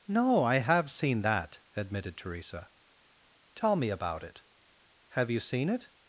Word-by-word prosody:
"No, 235 +1 +4
I 120 +2 +5
have 160 +4 +4
seen 130 -8 +1
that," 100 -8 0 0.2
admitted 100 -3 -6
Teresa. 85 -2 -9 0.8
"Tell 215 -2 +2
me 120 - 0
about 85 -5 -4
it. - - -15 0.7
Have 125 -2 0
you 115 -1 0
seen 130 - 0
it?" 240 +1 -3
120 Hz, 150 wpm, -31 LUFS, -, 0.8 s, I